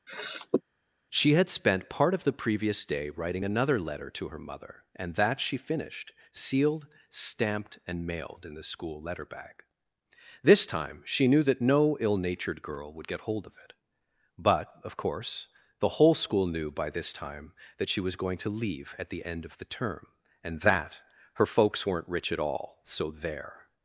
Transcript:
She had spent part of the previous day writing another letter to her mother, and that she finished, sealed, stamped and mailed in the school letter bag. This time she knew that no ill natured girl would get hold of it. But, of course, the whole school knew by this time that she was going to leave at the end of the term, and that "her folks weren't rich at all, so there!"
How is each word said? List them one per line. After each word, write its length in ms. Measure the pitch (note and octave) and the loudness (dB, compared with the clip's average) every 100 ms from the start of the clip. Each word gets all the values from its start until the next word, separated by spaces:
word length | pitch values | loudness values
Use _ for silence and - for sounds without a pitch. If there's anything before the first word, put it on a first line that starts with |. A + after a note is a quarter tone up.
| - - - - - - _ _ _ _ _ | -12 -10 -8 -10 -2 -2 _ _ _ _ _
She 200 | - D3+ | 2 6
had 160 | D3+ F#3 | 6 4
spent 400 | - A2 F#2+ - | 4 4 2 -2
part 260 | - D3+ | 2 2
of 80 | F#3 | 4
the 100 | C#3+ | 0
previous 520 | B2 A#2 G#2+ G#2+ G#2 | 0 -2 0 2 0
day 240 | - C#2+ D2 | -2 -4 -4
writing 360 | C#2+ E2+ F2+ | -4 -4 -2
another 360 | G2 G#2+ C#3 B2 | 0 0 2 0
letter 320 | D#2+ C#2+ C2+ | -2 -6 -10
to 180 | - D#2+ | -8 -10
her 80 | D2+ | -10
mother, 460 | D2 C#2+ - - _ | -10 -12 -14 -20 _
and 220 | - F2+ E2 | -10 -6 2
that 240 | G#2 C3 | 2 2
she 160 | - C3 | -4 -4
finished, 560 | - D#3 - - - _ - | -4 -4 -4 -12 -14 _ -10
sealed, 540 | - - C3+ D3 D#3 D3 _ _ | -4 0 2 2 0 -10 _ _
stamped 720 | - - - A2 G#2 G2+ - - | -6 -6 -2 -2 -2 -8 -14 -8
and 180 | F2 E2+ | -6 -4
mailed 400 | E2+ C#2+ - D#2+ | -6 -8 -12 -14
in 100 | D2+ | -10
the 80 | |
school 380 | - - E2 D2+ | -8 -6 -8 -8
letter 220 | D#2+ F2 | -8 -10
bag. 400 | D2+ - - - _ _ _ _ _ _ - - | -10 -12 -14 -20 _ _ _ _ _ _ -20 0
This 220 | C#3 G3+ - | 6 8 6
time 360 | D#2+ C#2+ D2 - | -2 -4 -10 -6
she 220 | - C3 | 2 6
knew 160 | D3 | 6
that 180 | C#3 C3 | 4 2
no 360 | A#2+ C#3+ D3+ D3 | 4 6 4 2
ill 160 | A2 G#2 | 0 2
natured 440 | F2+ F2+ - D#2 | 0 -2 -6 -6
girl 300 | - C#2+ D2 | -8 -10 -10
would 160 | D#2 D2+ | -12 -8
get 140 | F2 | -8
hold 240 | - G#2+ D#2 | -4 -6 -6
of 80 | - | -20
it. 80 | - - _ _ _ _ _ - | -20 -20 _ _ _ _ _ 0
But, 360 | F2+ E2+ E2+ - | 4 4 0 -12
of 140 | - - | -12 -4
course, 500 | F#2 D#2 A#2 - - _ _ _ | -4 -4 -6 -8 -10 _ _ _
the 160 | G#2 - | 0 8
whole 180 | D#3 | 6
school 320 | D#3 - G#2 F2+ | 6 2 2 2
knew 240 | E2 D#2 | 0 -4
by 200 | D2 D2+ | -4 -4
this 240 | E2+ - | -2 -4
time 420 | - C#2+ D2 D2+ _ - _ | -4 -8 -10 -16 _ -20 _
that 120 | F#2+ | -2
she 100 | - | 0
was 160 | F#2 F2+ | -2 -2
going 240 | F#2 F#2 | -4 -2
to 100 | A2 | -4
leave 460 | G#2+ A2+ C#2+ C#2 - | -4 -4 -6 -10 -12
at 120 | F#2 | -8
the 140 | E2+ | -8
end 220 | E2+ E2+ D#2+ | -6 -8 -10
of 140 | - | -14
the 60 | - | -14
term, 420 | - A#2 D#2+ - _ _ _ | -4 -4 -4 -12 _ _ _
and 180 | E2+ D#2+ | -8 2
that 400 | G#2 F#2+ D2+ - _ _ _ | 4 4 0 -16 _ _ _
"her 120 | - G#2 | 0 2
folks 400 | - G#2+ - G2+ | 6 4 2 -2
weren't 240 | F2 - | -2 -2
rich 220 | F2 - | -4 -2
at 80 | D#2+ | -2
all, 420 | D2+ C2+ - _ | -2 -4 -8 _
so 280 | - - D#2 | -8 -4 -4
there!" 560 | D#2 E2 D2 - - _ _ | -4 -8 -8 -12 -16 _ _